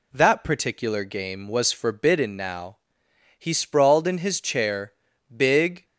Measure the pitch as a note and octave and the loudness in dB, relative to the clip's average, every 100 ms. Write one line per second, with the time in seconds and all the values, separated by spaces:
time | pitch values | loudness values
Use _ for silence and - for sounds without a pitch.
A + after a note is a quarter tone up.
0 | _ C3 E3+ - - D3+ B2+ - A#2 G#2+ | _ 2 2 2 -4 -4 -4 -4 -4 -4
1 | G2 G2+ F#2+ F#2+ G2+ A#2 A#2+ - A#2 G#2+ | -6 -6 -6 -8 -6 -2 -2 -2 -4 0
2 | D3+ F3 A2+ G2 F#2+ F2 F2+ G#2+ _ _ | 0 2 -2 -6 -8 -8 -12 _ _ _
3 | _ _ _ _ E3 D#3+ - D3 C#3 D3+ | _ _ _ _ -4 -4 0 4 6 4
4 | E3 F#3 F#3+ - - C3+ G#2+ G2+ G2+ _ | 2 -4 -4 -4 -4 -2 -2 -2 -8 _
5 | _ _ _ A#2 C3 C#3+ E3+ F3 _ | _ _ _ 0 4 4 2 -6 _